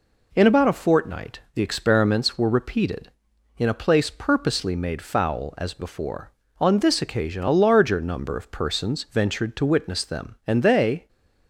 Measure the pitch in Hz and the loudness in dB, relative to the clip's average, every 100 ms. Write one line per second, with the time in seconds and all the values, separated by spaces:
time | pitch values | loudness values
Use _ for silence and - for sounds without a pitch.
0 | _ _ _ - 220 277 277 - - 160 | _ _ _ 4 6 6 2 0 2 2
1 | - 82 - - _ - 104 - - 110 | 0 -12 -12 -18 _ -6 -4 -2 2 4
2 | 104 107 113 - 113 123 - 233 170 - | 4 2 -2 -2 0 0 -2 -4 -4 -6
3 | - _ _ _ _ - 117 110 - 156 | -12 _ _ _ _ -4 -2 -2 2 2
4 | - - - 285 - - 98 87 87 80 | 2 -6 -2 0 0 -4 -4 -4 -4 -6
5 | - 113 85 64 71 - 87 - 87 - | -4 -2 -2 -4 -8 -8 -10 -8 -12 -8
6 | 73 50 - _ _ _ 170 202 320 - | -8 -8 -14 _ _ _ 2 4 2 0
7 | - 113 80 92 110 170 208 226 135 92 | -4 -4 -6 -4 0 4 6 4 4 0
8 | 85 78 - 62 - - 76 - 98 147 | -2 -6 -6 -8 -10 -6 -4 -2 -4 -6
9 | - 113 101 - 113 - 139 156 - 90 | -4 -2 -2 -2 -6 -2 0 0 -2 -8
10 | - 73 - - - 113 185 240 113 147 | -6 -8 -10 -12 -2 2 4 2 2 -2
11 | _ _ _ _ | _ _ _ _